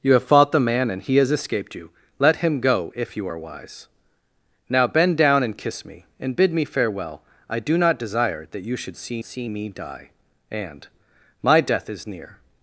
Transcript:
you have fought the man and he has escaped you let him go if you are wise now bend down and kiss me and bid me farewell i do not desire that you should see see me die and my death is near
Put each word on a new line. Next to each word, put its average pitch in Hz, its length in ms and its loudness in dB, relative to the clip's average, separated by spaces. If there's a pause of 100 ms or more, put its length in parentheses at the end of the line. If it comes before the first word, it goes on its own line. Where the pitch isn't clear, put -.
you 135 120 4
have 123 100 6
fought 143 280 6
the 156 80 2
man 120 300 0
and 95 120 -6
he 131 160 0
has 135 140 4
escaped 113 440 -4
you 82 160 -14 (280)
let 151 180 4
him 160 220 0
go 113 360 0
if 117 200 -8
you 98 120 -4
are 82 120 -6
wise 78 500 -14 (840)
now 127 180 4
bend 165 300 2
down 143 240 4
and 113 160 -4
kiss - 260 -8
me 85 220 -18 (140)
and 131 160 -6
bid 175 180 2
me 160 100 0
farewell 98 600 -4 (260)
i 117 100 -2
do 151 180 0
not 170 200 2
desire 101 540 -4
that 101 100 -8
you 117 140 -4
should 92 200 -10
see 117 280 -8
see 120 260 -8
me 107 200 -6
die 73 420 -12 (400)
and 87 360 -8 (560)
my 147 180 6
death 127 300 -4
is 98 160 -10
near 92 320 -14 (240)